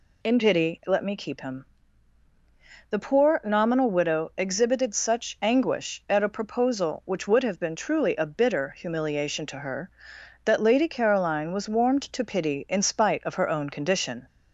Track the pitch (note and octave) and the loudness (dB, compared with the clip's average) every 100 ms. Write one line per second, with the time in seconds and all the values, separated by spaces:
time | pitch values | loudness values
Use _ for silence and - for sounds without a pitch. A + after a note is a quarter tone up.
0 | _ _ A3 A#3+ G#3+ E3+ E3 - - F#3 | _ _ 0 4 4 4 0 -2 0 0
1 | F#3+ G3+ - C#3 C3+ C3 - _ _ _ | 0 -8 -10 -8 -8 -10 -14 _ _ _
2 | _ _ _ _ _ _ - - _ G#3+ | _ _ _ _ _ _ -20 -20 _ -6
3 | - C#4 D4 D#4+ G#3 G#3 A3+ B3+ C4 F3+ | 2 4 6 4 2 2 4 2 2 2
4 | E3 D#3 D#3+ - F#3+ F#3 A#3 B3 B3+ - | 2 0 -2 -4 -4 0 2 2 0 -2
5 | - A#3 - - G#3 B3+ G3+ - - - | -2 -2 -4 -4 2 2 2 -2 -6 -14
6 | - G3+ G3+ - G#3+ - B3 A3 E3 - | 0 0 2 -4 -6 0 0 0 -2 -4
7 | - F#3 - A3+ B3+ F3+ E3 D#3+ - D#4+ | -6 -6 2 2 2 -2 -6 -6 -2 0
8 | G#3+ D3+ D#3 D3+ A3+ D#3 C#3 - F3+ E3 | 2 0 -4 0 0 0 -4 -8 -6 -4
9 | D#3 D3 D3 - D3+ C3+ C#3 B2+ F3+ _ | -2 -2 -4 -6 -8 -8 -8 -8 -10 _
10 | - - - _ - A3 G#3+ C4+ E4 - | -20 -20 -20 _ 0 2 4 4 2 0
11 | A3 G3+ F3 D3+ D#3 F#3+ G#3 A3 A#3+ C4+ | 2 2 2 -2 -4 -6 -2 0 2 0
12 | - - A3 F#3+ D#3 C#3 - G3 F#3+ - | -2 -6 -4 -2 -2 -4 -2 -2 -2 2
13 | G#3+ D#3 D#3+ - F3+ D#3 C#3+ D3 D3 F#3 | 2 2 -4 -2 -2 0 -4 -4 -2 -2
14 | - A#2+ C3+ _ _ | -2 -10 -14 _ _